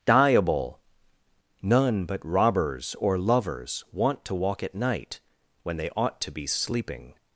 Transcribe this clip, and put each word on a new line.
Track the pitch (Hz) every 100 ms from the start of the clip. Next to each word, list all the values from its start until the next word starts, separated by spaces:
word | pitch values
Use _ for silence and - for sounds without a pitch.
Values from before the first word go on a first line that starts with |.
| -
"Diable!" | 120 139 120 87 73 64 - _ _ _ _ _ _ _ _
"None | 98 120 135 104
but | 87 95
robbers | 78 92 113 95 78 64 -
or | - 104 92
lovers | 98 123 98 64 64 - -
want | 87 123 143
to | -
walk | 95 92 98
at | -
night, | 95 127 90 - - _ _ _ _
when | 87 82
they | 78
ought | - 123 -
to | -
be | 73 71
sleeping." | - - - - 64 62 _ _